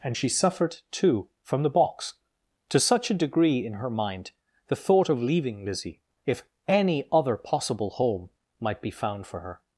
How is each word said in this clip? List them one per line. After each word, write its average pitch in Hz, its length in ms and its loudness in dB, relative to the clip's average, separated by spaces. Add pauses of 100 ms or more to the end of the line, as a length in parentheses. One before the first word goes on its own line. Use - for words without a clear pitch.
And 120 140 -4
she 131 140 -2
suffered, 175 480 0 (140)
too, 156 360 2 (160)
from 139 200 -2
the 151 60 2
box, - 460 0 (540)
to 147 100 4
such 240 320 2
a 202 60 0
degree 156 480 2
in 110 80 -8
her 110 160 -6
mind 104 420 -4 (360)
the 139 80 -2
thought 190 340 2
of 135 120 0
leaving 123 440 -2
Lizzie, 92 360 -8 (260)
if 123 160 -2 (240)
any 190 440 2
other 135 260 2
possible 107 540 -4
home 101 380 -2 (320)
might 107 200 -2
be 113 100 -4
found 101 340 -6
for - 140 -12
her. 87 220 -12 (160)